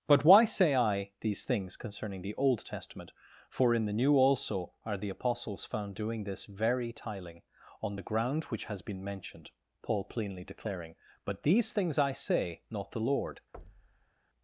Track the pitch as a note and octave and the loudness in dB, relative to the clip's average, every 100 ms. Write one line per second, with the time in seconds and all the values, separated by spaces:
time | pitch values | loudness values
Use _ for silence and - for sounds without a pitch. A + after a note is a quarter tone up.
0 | - C#3+ D3 G3+ A3+ - E3+ C3 A2+ G2 | 6 6 10 8 8 2 2 4 2 0
1 | G2 _ A2 G2+ - A#2 F#2 - G#2+ - | -4 _ -2 -2 0 -2 -2 -8 -8 -6
2 | G#2+ F#2+ F#2+ - C#3 A#2 - F#2+ - F#2+ | -6 -4 -6 0 2 2 -2 -8 -8 -10
3 | F2 _ - - - - B2+ A#2 G#2+ G#2 | -12 _ -20 -20 -16 2 4 4 2 2
4 | C3+ C#3+ C3 C3+ - G2+ F2 _ A2+ G2+ | 4 6 6 2 0 -4 -4 _ -6 -4
5 | G2+ F#2+ B2 A#2+ - G2 - A2 G2+ F#2+ | -4 -2 -2 -2 -4 -6 -4 -4 -4 -4
6 | G#2+ A2+ G2+ F#2+ - G2 A2+ B2+ A#2+ - | -4 -2 -4 -6 -6 -2 0 0 -4 -6
7 | A2+ G2+ F2 E2+ _ _ - - G2+ G2+ | -8 -8 -10 -14 _ _ -20 -8 -6 -4
8 | F#2+ A2 A#2+ D3+ - A2 - G2 - G2 | 0 0 2 -2 -2 -6 -4 -6 -4 -6
9 | G2 G2 - F2 D#2 _ _ _ - G#2+ | -4 -6 -10 -14 -18 _ _ _ -4 -2
10 | F#2+ - G#2 F#2 F2+ - A2 F#2 E2 - | -2 -4 -4 -6 -10 -8 -6 -6 -8 -14
11 | - _ - G2 C#3+ G#3+ - - F3+ D3 | -20 _ -8 -2 4 4 2 0 0 0
12 | C#3 C3 - E3+ F2+ - _ G#2+ F#2+ A2+ | 0 0 0 0 0 -6 _ -6 -4 -2
13 | A2+ C3+ E2+ D2+ _ - - - _ _ | 0 0 -2 -8 _ -18 -18 -20 _ _
14 | _ _ _ _ | _ _ _ _